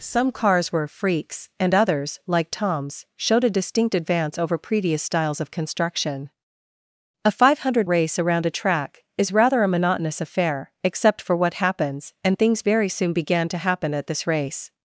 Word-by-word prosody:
Some 250 +2 0
cars 190 -7 +2
were 155 -3 -1
"freaks" 170 0 -4
and 185 0 +3
others, 155 -9 +1
like 170 -3 0
Tom's, 155 -9 -4
showed 230 +2 +2
a 245 - +5
distinct 220 +3 0
advance 165 -3 -1
over 170 0 -1
previous 175 -5 -1
styles 155 -2 -1
of 155 - -6
construction. 155 -4 -3 1.0
A 215 - +6
five 260 +7 +5
hundred 240 -8 0
race 175 -3 +1
around 170 -1 +1
a 170 - +1
track 165 -5 -2
is 195 -2 +1
rather 230 +3 +5
a 190 -2 +2
monotonous 175 -3 0
affair, 160 -4 -2
except 205 +4 +2
for 180 - 0
what 175 0 0
happens, 155 -7 -2
and 190 0 +2
things 225 +1 +3
very 210 -1 +2
soon 185 -2 -1
began 170 0 0
to 175 +1 -6
happen 180 -5 0
at 145 - -4
this 155 0 -4
race. 150 -4 -2
175 Hz, 175 wpm, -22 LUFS, 160-200 Hz, 1.0 s, A